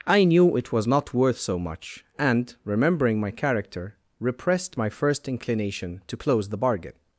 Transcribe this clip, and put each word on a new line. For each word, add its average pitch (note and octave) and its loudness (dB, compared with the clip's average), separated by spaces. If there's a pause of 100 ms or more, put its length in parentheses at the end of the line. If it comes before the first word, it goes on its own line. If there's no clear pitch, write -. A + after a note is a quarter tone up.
I G3 6
knew F3 6
it B2 -4
was G#2+ 0
not C#3 0
worth B2 2
so F#2 -4
much, - -10 (140)
and, B2 0 (100)
remembering A#2+ 0
my G#2 -2
character, G#2 -6 (220)
repressed F3+ -2
my A2 -2
first C#3+ -2
inclination G#2 -4
to - -10
close A2+ 0
the G#2 -6
bargain. G#2 -2 (240)